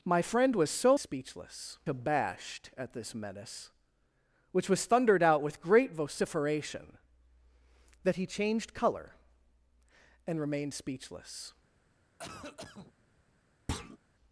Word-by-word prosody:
My 175 Hz, -2 st, +3 dB
friend 245 Hz, +8 st, +3 dB
was 155 Hz, -5 st, +3 dB
so 260 Hz, +2 st, +6 dB
speechless 140 Hz, -, -11 dB
abashed 145 Hz, +2 st, -3 dB
at -, -, -10 dB
this -, -, -10 dB
menace, 100 Hz, -2 st, -11 dB, 0.8 s
which 185 Hz, +1 st, 0 dB
was 185 Hz, -2 st, +3 dB
thundered 230 Hz, -7 st, +5 dB
out 155 Hz, -3 st, +7 dB
with 150 Hz, +1 st, -6 dB
great 225 Hz, +8 st, +6 dB
vociferation, 150 Hz, -1 st, -4 dB, 1.0 s
that 185 Hz, -2 st, +1 dB
he 185 Hz, 0 st, -3 dB
changed 215 Hz, +2 st, -2 dB
colour, -, -, -1 dB, 1.1 s
and 165 Hz, -3 st, -3 dB
remained 145 Hz, -2 st, -4 dB
speechless. 135 Hz, -3 st, -11 dB
170 Hz, 95 wpm, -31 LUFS, 145-205 Hz, 1.1 s, out